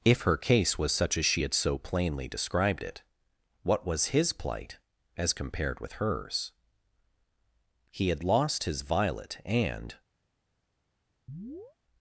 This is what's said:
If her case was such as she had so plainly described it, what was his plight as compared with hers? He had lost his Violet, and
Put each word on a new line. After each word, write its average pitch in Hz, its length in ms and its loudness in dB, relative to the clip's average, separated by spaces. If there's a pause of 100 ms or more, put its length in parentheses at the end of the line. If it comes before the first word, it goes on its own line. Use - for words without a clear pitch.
If 120 200 6
her 82 140 4
case - 420 2
was 76 120 2
such - 260 0
as 80 100 2
she - 160 2
had 69 120 0
so 71 240 0
plainly 73 520 -2
described 92 540 0
it, - 200 -10 (600)
what 98 220 2
was 82 220 0
his 160 240 2
plight - 480 -8 (380)
as 85 160 0
compared 67 480 -4
with - 120 -10
hers? - 600 -4 (1400)
He 95 160 0
had 80 160 0
lost 120 400 2
his 71 200 -2
Violet, 78 640 -2
and 73 500 -2 (2000)